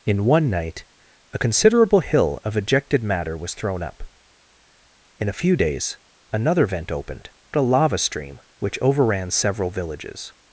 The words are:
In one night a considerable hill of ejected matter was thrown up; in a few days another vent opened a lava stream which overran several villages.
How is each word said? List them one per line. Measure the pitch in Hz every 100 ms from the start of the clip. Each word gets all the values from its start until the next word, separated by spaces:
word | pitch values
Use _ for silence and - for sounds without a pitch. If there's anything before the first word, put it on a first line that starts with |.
In | - 101
one | 107 160 147
night | 90 82 - - _ _ _ _
a | -
considerable | 117 - 214 233 220 196
hill | - 143 82 71
of | 110 107
ejected | 101 135 - 131
matter | 107 92 80 80
was | 85
thrown | - 104 90
up; | 82 - - _ _ _ _ _ _ _ _ _ _ _
in | 104
a |
few | - 175 170
days | 80 67 - - _ _ _
another | 107 127 175 104
vent | 92 78
opened | 71 69 69 - _ _ 151
a |
lava | 127 127 156 95
stream | - - 69 69 _ _
which | 101 -
overran | 131 139 120 98 92
several | - 104 104 90
villages. | 95 85 76 - - - _ _